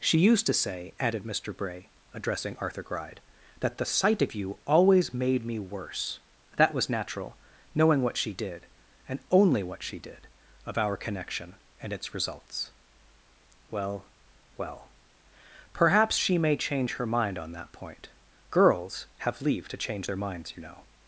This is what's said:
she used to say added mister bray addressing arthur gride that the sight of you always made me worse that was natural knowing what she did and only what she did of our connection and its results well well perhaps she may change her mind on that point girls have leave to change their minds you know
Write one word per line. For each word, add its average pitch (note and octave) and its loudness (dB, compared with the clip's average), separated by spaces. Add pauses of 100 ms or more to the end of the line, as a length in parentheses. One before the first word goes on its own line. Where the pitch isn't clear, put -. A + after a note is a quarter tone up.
she - 2
used G3+ 6
to C3+ 2
say F#2 -4
added A2 -2
mister G#2+ -6
bray F#2 -8 (200)
addressing G2+ -4
arthur F#2+ -6
gride E2 -8 (380)
that - -2
the A#2 -2
sight G#3+ 0
of A#2 -2
you G2 -6
always F#3 6
made B2+ 0
me A2+ -4
worse F#2+ -8 (340)
that - 4
was C3+ -2
natural A2 -4 (380)
knowing D#3 6
what B2 0
she G#2+ -4
did F#2 -8 (400)
and C3+ -4 (100)
only F#3 6
what F2+ -6
she - -8
did - -16 (360)
of A#2 -4
our G#2 0
connection F#2 -8 (240)
and G2+ -8
its - -10
results - -8 (1000)
well G2+ -6 (500)
well D#2+ -10 (800)
perhaps G3+ 4
she - 0
may D#3 2
change C3 -2
her B2 -4
mind A2 0
on E2 -8
that E2+ -12
point - -16 (400)
girls A2 2 (140)
have - -4
leave B2+ 0
to - -8
change G2+ -6
their G2 -4
minds F#2+ -6
you E2+ -12
know D#2+ -18 (220)